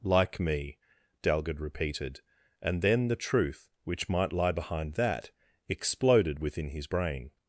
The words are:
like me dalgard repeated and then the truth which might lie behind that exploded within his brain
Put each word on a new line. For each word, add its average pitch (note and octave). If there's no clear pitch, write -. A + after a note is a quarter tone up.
like F#2
me D2
dalgard D#2
repeated D2
and F2
then A#2
the A#2
truth -
which -
might F2+
lie F2
behind D#2+
that G2
exploded G#2
within D2+
his C#2+
brain D2